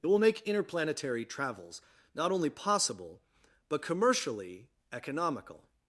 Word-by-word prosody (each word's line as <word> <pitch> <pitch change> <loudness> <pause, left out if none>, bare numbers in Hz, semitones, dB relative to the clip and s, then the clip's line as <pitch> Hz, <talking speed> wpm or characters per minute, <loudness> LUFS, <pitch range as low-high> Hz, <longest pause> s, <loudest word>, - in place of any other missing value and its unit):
It - - -1
will 205 +1 +6
make 220 0 +5
interplanetary 155 - -1
travels 100 -12 -6 0.3
not 170 +5 0
only 170 -6 +2
possible, 200 - 0 0.5
but 150 -1 -2
commercially 150 - 0 0.2
economical." - - -5
155 Hz, 110 wpm, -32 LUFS, -, 0.5 s, will